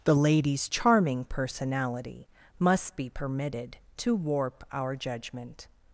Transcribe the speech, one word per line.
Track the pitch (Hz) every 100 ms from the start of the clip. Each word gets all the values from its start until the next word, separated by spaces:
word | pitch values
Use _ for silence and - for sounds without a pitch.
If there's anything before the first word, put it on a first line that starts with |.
The | -
lady's | 147 151 156 143 139 -
charming | - 233 226 165 127
personality | 127 - 131 - 135 135 131 120 127 123 - _ - _
must | 180 185 - -
be | 127
permitted | - 139 135 143 120 123 - - -
to | 240
warp | 226 151 143 127 - -
our | 135 131 135
judgment. | 131 120 - 123 120 - - _ _